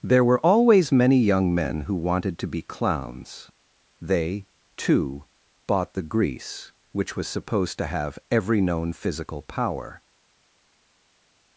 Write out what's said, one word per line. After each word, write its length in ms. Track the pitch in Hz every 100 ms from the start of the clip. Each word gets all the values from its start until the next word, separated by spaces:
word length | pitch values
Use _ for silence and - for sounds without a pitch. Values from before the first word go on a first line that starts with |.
There 220 | 95 127
were 140 | 120 123
always 520 | 165 214 240 202 151
many 280 | 131 123 131
young 340 | 107 95 92
men 280 | 87 76 78
who 120 | 76
wanted 460 | 92 85 90 95 85
to 80 | 87
be 160 | 107
clowns. 880 | - - 113 76 62 64 67 - - _ _ _ _ _
They, 460 | 80 90 82 101 - _ _
too, 500 | - - 135 71 71 - _ _ _ -
bought 260 | 98 90
the 80 | -
grease, 720 | 80 110 85 62 - - - _ _
which 240 | 98 92
was 120 | - 85
supposed 500 | 101 - 110 90 -
to 80 |
have 320 | 80 82 76 - _
every 300 | 117 95 110
known 320 | 92 85 85
physical 500 | 82 98 76 80 76
power. 580 | - - 117 71 57 - _ _ _ _ _ _ _ _ _ _ _ _ _ _ _